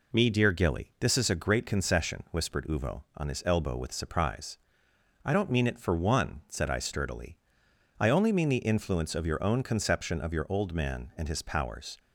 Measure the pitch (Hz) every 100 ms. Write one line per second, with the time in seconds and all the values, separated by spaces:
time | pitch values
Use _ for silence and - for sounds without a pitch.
0 | _ 113 120 107 107 85 85 64 - _
1 | 123 - 110 87 - 110 - 101 - 87
2 | - - - 82 - 73 - 76 65 50
3 | - - 73 71 90 87 71 62 64 -
4 | - - 76 53 - - _ _ _ _
5 | _ _ 123 185 185 123 120 - - 85
6 | 90 127 80 76 - - 71 64 - -
7 | 69 58 58 - _ _ _ _ _ _
8 | 107 156 226 190 156 123 110 107 - 90
9 | 78 78 80 78 95 123 131 110 - 85
10 | - 82 80 80 - 98 101 82 69 64
11 | 62 - 76 80 - 80 62 55 - -
12 | _